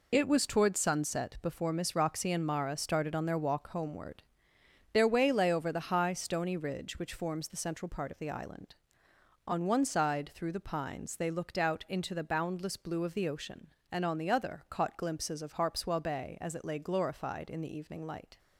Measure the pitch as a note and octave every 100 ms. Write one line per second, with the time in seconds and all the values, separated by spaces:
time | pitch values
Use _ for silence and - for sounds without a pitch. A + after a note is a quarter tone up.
0 | _ C4 C#4+ C#4+ - G#3+ G#3 F#3+ - D3+
1 | D3 C#3 B2 - E3+ - E3 D#3+ F3 E3+
2 | D#3 - F#3 F3 D#3 D3 C#3 D3+ - D#3+
3 | D3+ D#3+ D#3+ E3 D3 D3 - F3 D#3 D#3
4 | - - _ _ _ _ _ _ _ A3
5 | A3+ A#3+ C#4 A#3+ F3+ E3+ E3 D#3+ - F3+
6 | F3 F3+ - E3+ F3 F3+ D3+ C3+ - -
7 | F3 - E3+ D#3 D#3 F3 E3+ D#3+ F3 -
8 | C#3 - D3+ - - - - - _ _
9 | _ _ _ _ - E3+ F3 B3 C#4 E3+
10 | D3+ D3 D3 - E3 F#3+ - D#3 C3+ -
11 | - - E3 E3 E3+ F#3+ E3 D#3+ - F#3
12 | F3 E3+ D#3 D#3+ F3 F3+ F#3+ - E3+ E3+
13 | E3+ F#3 F3 D3+ - - - _ _ F3+
14 | F3 D#3+ E3 B3 B3+ D#3+ - - E3 -
15 | E3+ D#3+ - D3+ D3+ - E3 - - E3
16 | D#3 C#3 - - E3 D#3+ - D3+ D#3 F#3
17 | D#3 - C#3 D#3 D#3 D#3+ D#3+ D3+ D#3 D#3+
18 | D#3+ D3+ - - _